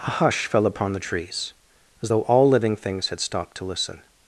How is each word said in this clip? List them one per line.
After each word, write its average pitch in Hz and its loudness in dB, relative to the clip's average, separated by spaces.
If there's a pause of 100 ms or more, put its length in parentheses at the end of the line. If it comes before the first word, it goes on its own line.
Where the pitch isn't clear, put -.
A 123 -4
hush - 0
fell 107 2
upon 101 0
the 98 -6
trees - -6 (480)
as 113 -8
though 110 2
all 127 6
living 113 2
things 95 -6
had 85 -8
stopped - -6
to 95 -10
listen. - -8 (300)